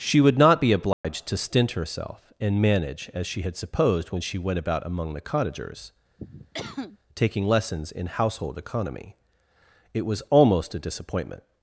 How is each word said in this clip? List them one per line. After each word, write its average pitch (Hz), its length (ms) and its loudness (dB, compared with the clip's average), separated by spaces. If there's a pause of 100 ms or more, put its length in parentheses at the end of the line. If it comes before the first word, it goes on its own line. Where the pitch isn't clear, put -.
She - 160 4
would 135 200 8
not 156 200 8
be 123 120 4
obliged 95 560 0
to 98 100 -2
stint - 380 0
herself, - 680 -8
and 101 220 0
manage, 95 520 2
as 90 140 -4
she - 140 -6
had 87 160 -6
supposed 90 560 0
when 90 80 -2
she - 180 -6
went 90 180 -2
about 80 300 -2
among 85 260 -4
the 76 60 -8
cottagers, 69 720 -6 (1300)
taking 104 320 0
lessons 104 420 -2
in 90 160 -8
household 87 520 -4
economy. 85 580 -8 (760)
It 101 140 -4
was 107 240 -4
almost 117 460 6
a 80 40 -6
disappointment. 76 640 -8 (200)